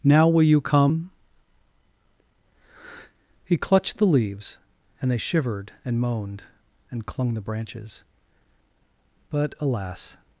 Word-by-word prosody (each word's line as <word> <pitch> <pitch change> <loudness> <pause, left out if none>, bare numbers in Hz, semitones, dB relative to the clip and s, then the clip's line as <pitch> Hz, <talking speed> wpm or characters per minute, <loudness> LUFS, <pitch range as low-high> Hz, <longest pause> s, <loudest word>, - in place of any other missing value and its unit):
now 155 +3 +7
will 165 -1 +6
you 155 -1 +6
come?" 145 +5 +3 2.3
he 175 - +1
clutched 190 +4 +2
the 210 - +4
leaves, 105 - 0 0.4
and 130 - +1
they 125 - +1
shivered 115 - -2
and 120 -2 -2
moaned, 110 -5 -4 0.5
and 115 -3 -7
clung 125 -2 -3
the 110 - -5
branches. 110 +1 -9 1.3
But 150 0 -2
alas! 105 -11 -4
125 Hz, 110 wpm, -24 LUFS, 110-150 Hz, 2.3 s, now